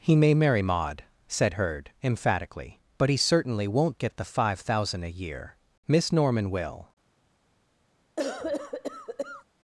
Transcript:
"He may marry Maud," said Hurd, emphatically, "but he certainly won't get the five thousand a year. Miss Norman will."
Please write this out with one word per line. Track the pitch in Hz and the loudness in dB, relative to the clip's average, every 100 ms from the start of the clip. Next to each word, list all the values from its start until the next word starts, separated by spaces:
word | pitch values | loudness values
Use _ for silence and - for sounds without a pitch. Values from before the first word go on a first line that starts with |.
"He | - | 6
may | 156 151 | 6 8
marry | 151 151 113 | 6 4 4
Maud," | 95 87 76 73 - _ _ | 2 0 -2 -8 -16 _ _
said | - 113 87 | 0 0 2
Hurd, | 92 76 - _ | -4 -4 -12 _
emphatically, | 131 113 123 92 85 - 65 - _ _ | -4 0 0 0 -4 -12 -14 -18 _ _
"but | 135 | 0
he | 135 | 2
certainly | - 170 127 110 101 | 4 2 2 -2 0
won't | 117 160 120 | 0 0 0
get | 113 - | -6 -6
the | |
five | 98 - 110 95 | -6 0 0 -2
thousand | - 110 101 95 | -2 -2 -2 -4
a | 85 | -8
year. | 87 87 67 64 _ _ _ - | -8 -8 -10 -14 _ _ _ 0
Miss | 156 - | 2 4
Norman | 165 143 117 98 | 2 2 2 0
will." | 92 78 85 85 _ _ _ _ _ _ _ _ _ _ _ _ - 277 - 320 - 571 - - 1077 1077 - 1077 1077 _ _ _ | -4 -6 -10 -20 _ _ _ _ _ _ _ _ _ _ _ _ -6 -6 -6 -6 -6 -6 -10 -10 -12 -14 -10 -10 -12 _ _ _